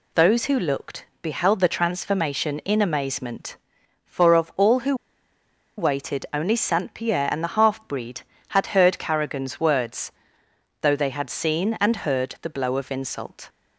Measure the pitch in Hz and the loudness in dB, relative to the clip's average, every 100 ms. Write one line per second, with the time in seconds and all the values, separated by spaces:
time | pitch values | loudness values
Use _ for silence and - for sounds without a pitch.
0 | _ - 170 233 - 269 165 139 - - | _ 2 4 4 0 0 0 -2 -6 -18
1 | - _ 160 139 180 208 180 - 175 175 | -20 _ -8 0 2 4 2 2 -2 -2
2 | - 196 156 143 151 143 - 214 196 151 | -2 0 0 -2 -4 -4 0 0 2 0
3 | 139 - 123 117 - - _ _ _ _ | -2 -6 -8 -8 -12 -18 _ _ _ _
4 | _ - 170 165 160 - 202 254 254 269 | _ 2 6 6 2 0 2 4 0 -4
5 | _ _ _ _ _ _ _ - 165 139 | _ _ _ _ _ _ _ -2 0 0
6 | - 139 - 147 170 233 - 165 170 - | -4 -6 -4 -4 -2 -2 0 -2 -2 -6
7 | 226 160 143 160 165 - 220 196 _ 139 | -2 0 -2 -2 -4 2 2 0 _ -8
8 | 117 127 - _ _ 196 - 196 185 - | -6 -14 -20 _ _ -2 2 6 6 4
9 | - 156 151 139 131 - 160 139 117 - | -2 -2 0 -4 -6 0 2 2 0 -8
10 | - _ _ _ _ _ _ _ 147 143 | -12 _ _ _ _ _ _ _ 0 2
11 | 139 139 147 - 160 156 202 220 208 220 | -2 -2 -6 -4 -2 0 -2 0 0 0
12 | 160 131 131 - 160 143 127 131 139 135 | 0 0 -2 -6 -8 -4 -2 -2 -4 -8
13 | 135 - - - - _ _ | -6 -8 -12 -14 -20 _ _